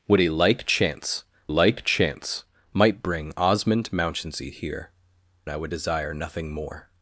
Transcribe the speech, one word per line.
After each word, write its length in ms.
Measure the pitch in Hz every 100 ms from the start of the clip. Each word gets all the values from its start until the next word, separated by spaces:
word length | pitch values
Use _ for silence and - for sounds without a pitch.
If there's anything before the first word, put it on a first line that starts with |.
| -
Would 140 | 101
a 80 | 85
like 360 | 80 90 120
chance 580 | - - 90 71 - - _ _ -
like 380 | 78 92 -
chance 600 | - - 85 - - - _ _ _
might 280 | 98 110 98
bring 300 | 90 82 76 -
Osmond 520 | 90 101 107 107 110
Mounchensey 600 | 90 82 78 80 - 67
here 380 | - 78 73 - _ _ _ _ _ -
I 80 | 76
would 140 | 78
desire 460 | 80 85 80 76
nothing 380 | 76 80 85 78
more." 360 | 76 76 - - _